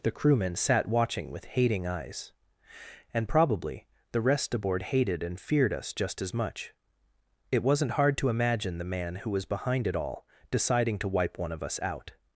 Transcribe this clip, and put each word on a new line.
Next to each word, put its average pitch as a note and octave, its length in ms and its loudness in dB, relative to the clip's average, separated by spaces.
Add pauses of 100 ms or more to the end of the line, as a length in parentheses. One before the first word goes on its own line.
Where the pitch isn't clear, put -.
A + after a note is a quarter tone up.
The A2+ 80 2
crewmen G#2+ 440 2
sat A#2 320 2
watching A2 440 0
with D2+ 140 -8
hating A2 400 2
eyes. F2 460 -6 (800)
And A2+ 140 0
probably G2+ 600 2 (240)
the A#2 100 0
rest C3+ 320 2
aboard G2 300 0
hated G2 400 0
and F2 160 -6
feared C3+ 340 2
us C#2 200 -6
just - 280 -4
as F#2 120 -4
much. - 400 -6 (760)
It A2+ 120 2
wasn't C#3 280 2
hard C#3+ 260 2
to C3+ 120 2
imagine A2+ 480 0
the F2 60 -4
man F2+ 340 -2
who G#2 120 -4
was G2 160 0
behind B2 420 -2
it F2+ 80 0
all D2 300 -4 (240)
deciding A#2 500 2
to - 80 -4
wipe F#2 300 2
one E2+ 140 -4
of D#2+ 120 -6
us - 180 -6
out. F2 300 -6 (240)